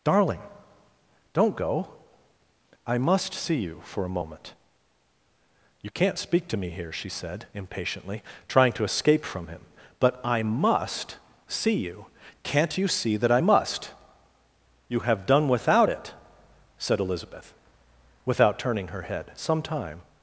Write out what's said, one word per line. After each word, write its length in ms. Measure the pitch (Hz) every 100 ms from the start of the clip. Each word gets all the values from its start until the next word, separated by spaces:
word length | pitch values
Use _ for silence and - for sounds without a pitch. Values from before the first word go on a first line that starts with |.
"Darling, 360 | - 190 170 90 - - - _ _ _ _ _ _
don't 220 | - 220
go. 320 | 120 82 131 185 - _ _ _ _ _ _ _ _ -
I 100 | 123
must 360 | 139 185 -
see 240 | - - 156
you 240 | 90 80
for 200 | - -
a 160 | 92 92
moment." 360 | 78 78 - - _ _ _ _ _ _ _ _ _ _ _ _
"You 80 | 104
can't 280 | - 196 196
speak 300 | - 175 -
to 100 | 101
me 120 | 90
here," 220 | 85 85
she 180 | - 95
said, 380 | - 85 98 -
impatiently, 680 | 104 95 - 87 - 95 104 - - -
trying 240 | 135 127
to 120 | - 104
escape 400 | - - 156 -
from 220 | 92 85
him. 180 | 82 - - - _
"But 200 | 127 -
I 180 | 120 117
must 760 | 110 117 208 208 92 - - - _ _ _
see 280 | - 220 214
you. 320 | 87 98 101 _ - _
Can't 340 | - 147 160 -
you 100 | 190
see 300 | - 117 107
that 140 | 117
I 100 | 123
must?" 520 | 180 208 - - - - - _ _ _ _ _ _ _ _
"You 120 | 120
have 260 | - 107 95
done 220 | 139 147
without 420 | 123 - 202 214
it," 240 | 80 - - - - _ _ _ _
said 220 | - 104
Elizabeth, 560 | 95 87 - 80 - - _ _ _ _ _ _ -
without 320 | 123 110 -
turning 300 | 135 110 90
her 140 | 95
head, 280 | 85 90 - -
"some 260 | - 160
time." 400 | - 156 87 80 - _